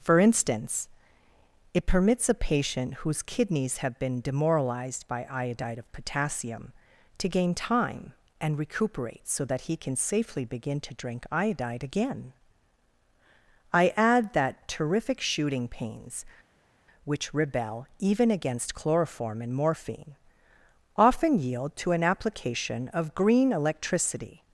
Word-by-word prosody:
For 170 0 +7
instance, 225 +5 +4 0.9
it 180 - +1
permits 210 +7 +4
a 240 - +6
patient 135 - -1
whose 155 +2 -2
kidneys 155 - -1
have 130 -2 -4
been 130 -2 -2
demoralized 135 -3 0
by 125 0 -5
iodide 120 -2 -5
of 120 - -16
potassium 130 -6 -4 0.4
to 195 - -1
gain 180 -1 +2
time 235 +6 -1 0.3
and 155 -2 -1
recuperate 150 - -4
so 145 - +1
that 130 -2 -3
he 165 +5 -4
can 135 -4 -5
safely 205 - 0
begin 125 +4 -5
to 140 - -11
drink 120 0 -9
iodide 150 - -1
again! 195 - -3 1.4
"I 175 +1 +6
add 225 0 +5
that 140 -4 0
terrific 220 - -1
shooting 140 -6 0
pains, 115 -2 -9 0.8
which 145 0 -3
rebel 125 -5 -2
even 210 +4 +4
against 135 - -2
chloroform 140 -9 -1
and 120 +2 -6
morphine, 155 0 -2 0.8
often 255 +6 +6
yield 125 +2 -4
to 175 - 0
an 170 -1 +2
application 130 - -1
of 165 -2 -3
'green 240 +7 +6
electricity.' 155 -1 -1
150 Hz, 125 wpm, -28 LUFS, 125-185 Hz, 1.4 s, For